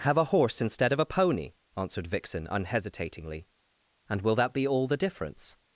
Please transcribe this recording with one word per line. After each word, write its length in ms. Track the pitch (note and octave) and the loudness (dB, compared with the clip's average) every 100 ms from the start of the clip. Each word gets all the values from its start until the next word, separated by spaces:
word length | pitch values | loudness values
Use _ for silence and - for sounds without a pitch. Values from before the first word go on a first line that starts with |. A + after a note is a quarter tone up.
"Have 160 | C3+ D3 | 4 2
a 160 | D3+ | 4
horse 280 | F#3+ A#2+ - | 4 4 2
instead 300 | A2+ - B2 | 0 2 2
of 80 | C#3+ | 2
a 60 | |
pony," 460 | D#3 - F3+ A2 C2+ _ _ - | 0 2 2 2 -4 _ _ -6
answered 300 | F#2+ - E2 | -4 -4 -4
Vixen 400 | F#2+ - E2+ D#2+ | -4 -4 -6 -4
unhesitatingly. 960 | G2+ F#2 A#2 G2+ - E2+ - D#2+ D#2+ - _ _ _ _ _ _ | -4 -2 -2 -4 -6 -8 -8 -10 -10 -12 _ _ _ _ _ _
"And 140 | G2+ | 0
will 100 | G#2+ | 2
that 180 | A2 B2 | 2 2
be 160 | C3+ C3+ | 0 0
all 200 | C3 C3 | 0 0
the 100 | C#3+ | 0
difference?" 600 | F#3+ - D2+ - - - _ | 0 -4 -10 -6 -10 -10 _